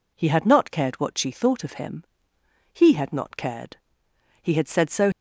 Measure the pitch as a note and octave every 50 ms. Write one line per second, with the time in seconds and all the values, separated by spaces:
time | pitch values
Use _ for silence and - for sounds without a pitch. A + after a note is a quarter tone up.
0 | _ _ _ _ F3 D3+ D3+ D#3+ - G#3 C#4+ C#4 - - - E3 C#3 C3 - _
1 | C#3+ - _ - - C3+ - - - B3+ C4 - - C#3+ - - - - - D#3
2 | - _ _ _ _ _ _ _ _ _ _ _ _ _ _ - E4+ E4 C4 D3+
3 | C#3 - - C#3 - - - - - C3+ A#2 A#2 B2+ - - _ _ _ _ _
4 | _ _ _ _ _ _ _ _ _ - D#3 D#3 D#3 - - E3 E3 - - -
5 | G3+ G3+ F#3+ _